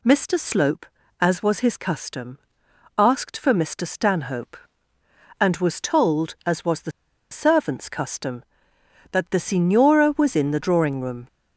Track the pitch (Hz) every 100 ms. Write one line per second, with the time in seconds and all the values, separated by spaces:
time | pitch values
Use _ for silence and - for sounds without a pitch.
0 | 226 277 - 349 - 202 143 - - _
1 | _ _ 175 185 208 208 247 - - 165
2 | - 135 123 135 _ _ _ _ _ -
3 | 208 262 - - 285 202 156 - - -
4 | 214 185 127 127 - - _ _ _ _
5 | _ _ _ - 196 170 175 - - 320
6 | 175 151 160 - - 170 170 156 - -
7 | _ _ _ - 302 320 - 131 - -
8 | 135 - 135 123 - _ _ _ _ _
9 | _ 185 175 185 - 185 175 214 277 302
10 | 302 294 294 156 143 147 185 175 151 135
11 | 127 120 123 _ _